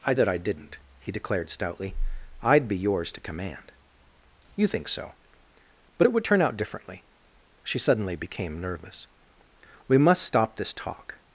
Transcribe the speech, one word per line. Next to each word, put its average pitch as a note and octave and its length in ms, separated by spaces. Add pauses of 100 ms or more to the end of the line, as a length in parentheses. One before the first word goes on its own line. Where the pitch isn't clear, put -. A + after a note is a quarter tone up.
"I'd C3+ 160
that A#2 140
I F#2 100
didn't," - 400 (220)
he - 120
declared F#2+ 380
stoutly. F#2+ 460 (460)
"I'd A#2+ 260
be G2 100
yours F#2 360
to - 60
command." E2 520 (840)
"You G3+ 120
think D#2+ 200
so, - 260 (840)
but A#3+ 100
it B3 60
would A3+ 120
turn G3 180
out B2+ 140
differently." - 480 (600)
She - 140
suddenly G#2+ 380
became E2 440
nervous. F2+ 480 (800)
"We C3 100
must E3+ 260
stop - 320
this - 160
talk. - 440 (180)